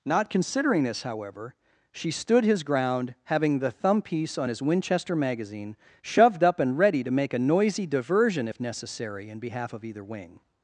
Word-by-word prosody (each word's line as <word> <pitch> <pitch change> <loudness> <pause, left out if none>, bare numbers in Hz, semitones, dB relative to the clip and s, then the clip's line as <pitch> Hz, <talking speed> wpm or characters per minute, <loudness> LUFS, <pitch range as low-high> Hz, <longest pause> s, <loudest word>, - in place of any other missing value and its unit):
Not 215 - +1
considering 200 - +1
this, 115 -5 -4
however, 110 +2 -10 0.4
she 165 - -6
stood 235 +9 +3
his 215 -5 +2
ground, 125 -3 -1
having 155 -3 +1
the 130 -1 -2
thumb 195 - +1
piece 160 -5 -5
on 125 - -2
his 120 0 -5
Winchester 175 +3 0
magazine 110 -7 -4 0.3
shoved 220 -6 +5
up 175 0 +5
and 130 0 0
ready 180 -8 +4
to 125 - -7
make 140 +1 0
a 125 - -1
noisy 185 - +2
diversion 155 - +1
if 110 - -9
necessary 115 -3 -8
in 110 +1 -13
behalf 120 +1 -8
of 115 -1 -12
either 105 -2 -11
wing. 100 -4 -14
135 Hz, 180 wpm, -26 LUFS, 115-175 Hz, 0.4 s, shoved